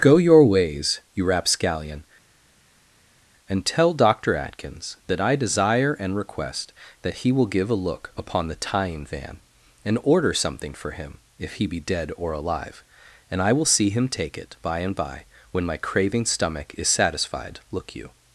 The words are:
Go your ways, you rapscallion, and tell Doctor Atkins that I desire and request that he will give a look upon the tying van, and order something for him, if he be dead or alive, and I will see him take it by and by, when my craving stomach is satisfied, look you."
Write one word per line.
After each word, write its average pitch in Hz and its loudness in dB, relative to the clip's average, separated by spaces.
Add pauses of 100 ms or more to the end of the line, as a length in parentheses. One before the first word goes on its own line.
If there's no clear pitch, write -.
Go 147 8
your 165 8
ways, 85 2 (120)
you 95 0
rapscallion, 80 0 (1400)
and 95 0
tell 170 2
Doctor 110 4
Atkins - -10
that 90 0
I 107 2
desire 120 2
and 95 -4
request - -8 (260)
that - -6
he 127 4
will 131 4
give 98 0
a 104 0
look 87 -6
upon 87 -4
the 78 -6
tying 85 -4
van, - -12 (420)
and 107 0
order 143 4
something 71 -6
for - -10
him, 76 -12 (220)
if 90 -10
he 107 -2
be 85 -6
dead 82 -4
or 85 -4
alive, 78 -6 (460)
and 92 -2
I 101 4
will 156 2
see 104 2
him 120 0
take 82 -6
it - -16
by 82 -4
and 95 -4
by, 73 -6 (280)
when 113 -2
my 80 -4
craving 104 0
stomach 78 -4
is - -2
satisfied, 76 -2 (120)
look - -8
you." 57 -14 (240)